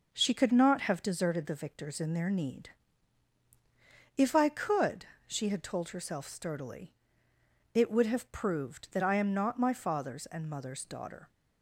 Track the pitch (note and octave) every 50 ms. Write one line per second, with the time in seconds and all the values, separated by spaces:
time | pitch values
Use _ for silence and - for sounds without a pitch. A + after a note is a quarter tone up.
0 | _ _ _ - - - A#3+ - C4+ A3 B3 A#3+ C4 C#4 C#4 C4 - - F#3 E3+
1 | - G3+ F3+ - F#3 E3+ E3 E3+ D3+ - D#3 C#3+ D#3 C#3+ _ - C#3 D3 - -
2 | D#3+ D#3 E3 E3+ E3+ F#3 G3+ F#3 D#3 C3 - - - - - _ _ _ _ _
3 | _ _ _ _ _ _ _ _ _ _ _ _ _ _ _ _ _ _ - -
4 | - _ _ - C4+ B3+ - D#4 D4+ D4 D4 - - - G#4 G4+ A3+ D#3 D#3 F3+
5 | - - - _ _ _ - - A3 G#3 G3+ E3+ - - - F3+ E3+ - - F3+
6 | - - E3+ C#3+ C3+ - - - - F3 D3+ C#3 C#3 A#2+ - - F#3+ - _ _
7 | _ _ _ _ _ _ _ _ _ _ _ _ _ _ _ A3+ A#3 - G#3 A#3
8 | A#3+ A3 A#3+ A#3+ - _ - - - G3+ E3+ D3+ C#3 A#2+ C#3 - - _ - F#3+
9 | F3+ F#3+ G3 G3+ G3+ G3+ G3 G3 G3+ A3+ A#3+ - B3 B3+ B3 - - F#3 D#3+ D3
10 | C3 C3+ A#2+ D#3 - - - E3+ D#3+ D#3 D3 C#3+ C3 C3 C3 - - _ C#3+ B2
11 | A#2+ - - - - _ _ _ _ _ _ _